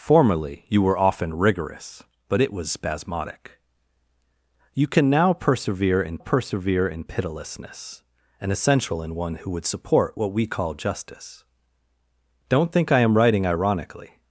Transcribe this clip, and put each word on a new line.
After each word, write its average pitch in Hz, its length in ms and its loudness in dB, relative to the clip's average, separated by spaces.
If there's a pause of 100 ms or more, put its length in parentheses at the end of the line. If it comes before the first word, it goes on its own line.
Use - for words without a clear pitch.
Formerly 87 640 4
you 104 140 4
were 95 160 2
often 92 380 0
rigorous, 87 640 -2 (260)
but 104 140 0
it 131 100 0
was 87 200 -8
spasmodic. 78 880 -8 (1120)
You 143 140 0
can 139 240 4
now 165 220 4
persevere 98 680 0
in 82 160 -6
persevere 95 680 0
in 80 160 -6
pitilessness, - 1000 -10 (380)
an 98 120 -2
essential 98 500 0
in 80 100 -8
one 82 220 -4
who 95 160 -10
would 87 160 -6
support - 500 0
what 107 140 -2
we 113 160 -2
call 82 280 -6
justice. - 680 -10 (1040)
Don't 160 220 2
think 170 220 2
I 127 80 6
am 110 160 6
writing 110 280 4
ironically. 87 840 -2